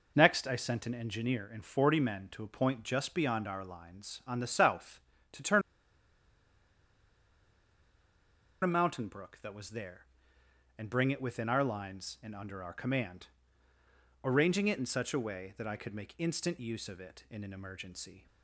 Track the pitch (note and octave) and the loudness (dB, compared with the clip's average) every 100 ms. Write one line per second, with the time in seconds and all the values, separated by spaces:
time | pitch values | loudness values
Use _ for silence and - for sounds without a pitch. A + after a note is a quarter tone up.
0 | _ C#3+ D#3+ - C3 B2 - A#2+ A#2 A#2+ | _ 10 10 8 -2 -2 0 -2 -2 -4
1 | A2+ G#2+ A#2 B2 G2+ A2 - - C#3+ D#3 | -4 -2 0 0 -4 -12 -4 6 6 6
2 | B2 G2+ F#2+ - G#2+ - C3 B2+ G#2+ B2+ | 2 0 -8 -12 -12 2 2 2 -2 -2
3 | - - C#3+ A2+ G2+ F#2+ F#2+ F2 E2+ F#2+ | 0 0 2 0 -2 -6 -8 -12 -14 -16
4 | - - - A#2+ A#2+ - D#3+ F#2 - - | -14 -14 -6 -4 -2 6 6 6 -8 -20
5 | _ _ _ - C#3 G3+ - _ _ _ | _ _ _ -10 2 2 2 _ _ _
6 | _ _ _ _ _ _ _ _ _ _ | _ _ _ _ _ _ _ _ _ _
7 | _ _ _ _ _ _ _ _ _ _ | _ _ _ _ _ _ _ _ _ _
8 | _ _ _ _ _ _ F3+ F3 F3 - | _ _ _ _ _ _ 0 4 2 0
9 | G#2+ G2 F#2 - G#2+ G#2 G2 A2 F#2+ F#2 | -8 -8 -14 -12 -12 -10 -10 -10 -10 -14
10 | - _ _ _ _ _ _ - G#2+ B2 | -20 _ _ _ _ _ _ -12 -2 2
11 | C3 C#3 C3 - A2+ C3 C#3 G#2 G2 F#2+ | 2 2 -4 -4 2 2 2 0 -6 -10
12 | - - A2+ G#2 G2+ F#2+ F2+ - B2+ C3+ | -12 -12 -12 -10 -10 -8 -10 -6 0 0
13 | G2+ F2+ - _ _ _ _ _ _ _ | -2 -10 -20 _ _ _ _ _ _ _
14 | _ _ C3 C3 E3 F#3 G#3 F#3+ B2+ C3 | _ _ 2 4 6 4 0 0 -2 -2
15 | A#2 C#3+ A2 F#2+ F#2+ G2+ G#2+ G#2 - G#2 | -2 -2 -2 -6 -10 -8 -6 -6 -8 -8
16 | G2+ - E3+ D#3+ F3 E3+ A#2 A2+ - F2+ | -10 -4 -2 -2 -4 -4 -6 -6 -8 -12
17 | F2+ - - A2 G2+ F#2+ F#2+ F#2+ F#2+ F2+ | -14 -16 -14 -10 -10 -10 -12 -12 -12 -12
18 | - F#2 - _ | -14 -16 -20 _